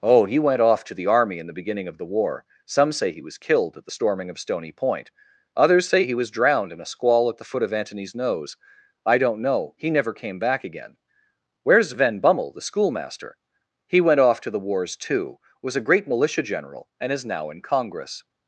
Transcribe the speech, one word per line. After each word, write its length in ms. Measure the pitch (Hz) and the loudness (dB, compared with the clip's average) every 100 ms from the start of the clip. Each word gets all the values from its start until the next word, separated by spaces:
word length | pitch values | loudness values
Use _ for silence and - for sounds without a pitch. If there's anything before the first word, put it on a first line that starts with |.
"Oh, 220 | 107 123 | 8 6
he 140 | 98 139 | 6 2
went 240 | 147 127 | 2 4
off 200 | 117 110 | 4 4
to 100 | - | 0
the 100 | 92 | -4
army 320 | 90 117 110 87 | 2 4 2 -2
in 80 | |
the 80 | 82 | -10
beginning 340 | 82 87 101 90 | -8 -6 -6 -8
of 120 | 80 | -10
the 60 | |
war; 380 | 87 104 95 67 _ _ | -4 -2 -2 -4 _ _
some 260 | _ - 147 | _ 2 2
say 200 | 151 95 | 0 -4
he 100 | 80 | -4
was 160 | 78 - | -14 -16
killed 400 | - 151 85 76 | 0 0 0 -8
at 80 | |
the 60 | - | -18
storming 420 | - 110 95 90 | -2 -2 -2 -8
of 80 | 87 | -10
Stony 320 | - 92 80 | -6 -6 -6
Point 400 | - 131 85 - _ _ _ _ - | -4 -4 -4 -8 _ _ _ _ 2
others 320 | 151 180 180 | 4 4 4
say 180 | 190 131 | 0 0
he 80 | |
was 160 | 120 117 | -2 -4
drowned 400 | 110 127 135 95 | 0 2 2 -4
in 100 | 82 | -10
a 60 | 85 | -14
squall 420 | - 123 120 120 | -2 2 4 2
at 100 | 113 | -2
the 60 | |
foot 200 | - 131 | -8 -4
of 80 | 107 | -2
Antony's 420 | 107 107 104 95 | -2 -6 -10 -10
Nose. 420 | 117 127 90 73 - _ _ _ _ | -6 -4 -4 -8 -16 _ _ _ _
I 140 | - 123 | 0 2
don't 240 | 127 110 | 2 0
know 320 | 127 120 78 _ | -2 -2 -4 _
he 140 | 156 | -2
never 220 | 156 113 | 0 -2
came 260 | 107 110 92 | -6 -10 -4
back 240 | 113 131 | -2 -2
again." 360 | 92 80 55 _ _ _ _ _ _ _ | -6 -14 -16 _ _ _ _ _ _ _
"Where's 260 | 127 202 175 | 4 4 4
Van 300 | 107 127 101 | 2 0 4
Bummel, 320 | 147 160 73 | 2 2 -2
the 80 | 82 | -8
schoolmaster?" 760 | - 202 202 104 65 - - - _ _ _ _ _ | -6 -2 0 -2 -8 -12 -16 -18 _ _ _ _ _
"He 120 | 180 | 4
went 200 | 165 143 | 6 6
off 200 | 127 113 | 6 4
to 100 | 123 | -2
the 80 | 104 | -6
wars 340 | 98 95 90 | -2 -2 -4
too, 460 | - - 113 71 60 _ _ | -8 -2 -2 -2 -10 _ _
was 140 | 131 | -6
a 120 | 131 113 | -4 2
great 200 | 185 143 | 2 2
militia 360 | 120 120 - | 0 0 -2
general, 460 | 135 87 71 67 - _ | -4 -6 -8 -16 -18 _
and 100 | 127 | -6
is 140 | 139 | -4
now 260 | 123 85 78 | -4 -6 -6
in 100 | 82 | -12
Congress." 640 | - 139 117 80 69 - _ _ | -2 -2 -2 -8 -12 -16 _ _